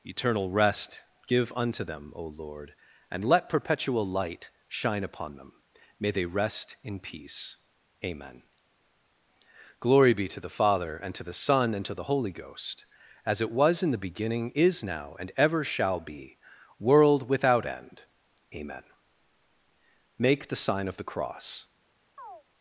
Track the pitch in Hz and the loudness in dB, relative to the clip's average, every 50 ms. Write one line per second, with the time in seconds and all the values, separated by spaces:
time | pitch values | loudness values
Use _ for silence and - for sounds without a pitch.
0 | _ 95 92 - - 123 113 104 95 92 92 104 107 104 101 - - - - - | _ -8 -8 -2 0 0 2 2 -2 0 4 4 4 4 4 0 -6 -8 -10 -18
1 | _ _ _ _ _ - 123 123 120 113 - 123 120 120 110 - - 82 80 73 | _ _ _ _ _ 0 2 2 2 0 -2 -4 -2 -2 -2 -4 -6 -6 -8 -10
2 | 73 73 - - 85 80 76 78 78 76 73 73 73 73 - _ _ _ _ _ | -12 -14 -12 -10 -10 -10 -10 -10 -12 -10 -10 -12 -14 -16 -18 _ _ _ _ _
3 | _ _ 92 90 101 120 160 175 - - - 147 - - 156 - - 135 123 113 | _ _ -6 -4 2 2 2 2 2 0 -4 -4 0 0 -2 -2 0 -2 0 0
4 | 104 95 92 95 95 85 85 - - - _ _ _ _ - - - 120 107 101 | 0 0 -2 -2 -2 -4 -6 -12 -16 -20 _ _ _ _ -10 -4 -2 -2 -2 -2
5 | 98 87 - - 87 76 71 67 67 65 _ _ _ _ _ _ _ _ _ _ | -4 -6 -8 -10 -10 -10 -10 -16 -18 -20 _ _ _ _ _ _ _ _ _ _
6 | 104 104 98 98 90 87 87 101 104 110 - - - - - _ - 120 101 92 | -4 -2 0 0 -4 -2 0 0 0 0 -2 -6 -8 -10 -14 _ -10 -10 -10 -10
7 | - - - 78 73 71 - - - - - _ _ _ _ _ _ _ _ _ | -10 -12 -14 -14 -8 -6 -6 -6 -6 -8 -12 _ _ _ _ _ _ _ _ _
8 | - 92 82 73 71 67 62 64 _ _ _ _ _ _ _ _ _ _ _ _ | -8 -8 -8 -8 -12 -16 -18 -20 _ _ _ _ _ _ _ _ _ _ _ _
9 | _ _ _ _ _ _ _ _ _ _ _ - - - _ _ - 117 135 139 | _ _ _ _ _ _ _ _ _ _ _ -20 -20 -20 _ _ 4 6 8 8
10 | 135 127 113 98 98 92 - - 90 90 - - 110 104 101 90 87 80 76 82 | 8 8 6 4 0 -4 -4 -8 -10 -12 0 4 4 4 4 4 0 -4 -6 -8
11 | 98 95 90 - - 87 87 - - - 143 131 123 113 107 98 98 - 104 - | -8 -8 -8 -8 -8 -6 -4 -2 2 2 4 4 4 2 0 -2 -4 -6 -6 -6
12 | 85 - 143 139 120 101 85 82 71 67 - - - - - - - _ _ _ | -2 -2 -2 0 0 -2 -6 -8 -14 -14 -12 -8 -8 -8 -8 -10 -14 _ _ _
13 | - - - _ _ 110 107 - 113 110 117 123 143 160 175 170 190 160 127 101 | -20 -20 -20 _ _ -2 0 0 0 -2 2 4 4 4 4 2 0 0 0 0
14 | 98 90 85 - 107 113 117 117 117 120 - 139 165 185 175 - - 98 85 78 | -4 -8 -4 -4 -2 -2 -2 -2 -4 -2 2 4 4 4 2 0 -4 -4 -6 -6
15 | 73 71 78 - 92 92 - - 143 156 165 160 143 - - - 107 95 92 85 | -8 -10 -10 -10 -12 -6 2 2 2 4 4 0 -2 -4 -2 0 0 0 0 -2
16 | 80 80 76 71 65 65 _ _ _ - - - - _ _ _ 101 113 143 151 | -4 -10 -12 -12 -14 -16 _ _ _ -20 -20 -20 -20 _ _ _ 4 6 8 8
17 | 151 147 147 139 123 117 135 127 - 131 123 117 104 71 65 62 60 - - - | 8 8 6 4 2 -2 0 2 4 4 4 4 2 -4 -8 -8 -12 -18 -20 -20
18 | - _ _ _ _ _ _ _ _ _ - 73 76 73 69 65 - _ _ _ | -20 _ _ _ _ _ _ _ _ _ -12 -10 -10 -10 -12 -14 -16 _ _ _
19 | _ _ _ _ _ _ _ _ _ _ _ _ _ _ _ _ _ _ _ _ | _ _ _ _ _ _ _ _ _ _ _ _ _ _ _ _ _ _ _ _
20 | _ _ _ - 117 127 143 143 - - 131 - - - 101 98 98 95 92 - | _ _ _ 2 4 4 4 2 0 -6 -4 -2 0 0 0 0 -2 -4 -6 -6
21 | 98 - - 101 69 60 - - - - - - - _ _ _ _ _ _ _ | -10 -8 -4 -4 -4 -4 -6 -10 -10 -10 -10 -12 -14 _ _ _ _ _ _ _
22 | _ _ _ 571 508 453 370 320 285 _ _ _ | _ _ _ -20 -18 -18 -18 -20 _ _ _ _